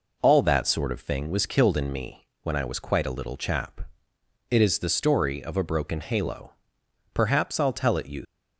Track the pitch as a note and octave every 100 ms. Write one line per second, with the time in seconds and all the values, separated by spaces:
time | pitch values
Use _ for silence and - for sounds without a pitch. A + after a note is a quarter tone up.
0 | _ _ B2+ D3 F2+ C#2 A1 - C#2 A#1+
1 | - C#2 D2+ G2 - - A#2 D2+ C#2 C2+
2 | A#1+ - _ _ - D2 B1+ C2+ - F#2
3 | C#2+ B1+ A#1 C2 - D2 - - - _
4 | _ _ _ _ _ A#2+ G#2 - E2+ -
5 | D3+ C3 C#2+ C#2 D#2 F2+ E2 D#2+ D2+ D#2+
6 | - A2+ D2+ A#1 - _ _ _ _ _
7 | _ - G#2+ C#3 - - C#3 A#2+ B2+ E2+
8 | C#2 C#2+ - _ _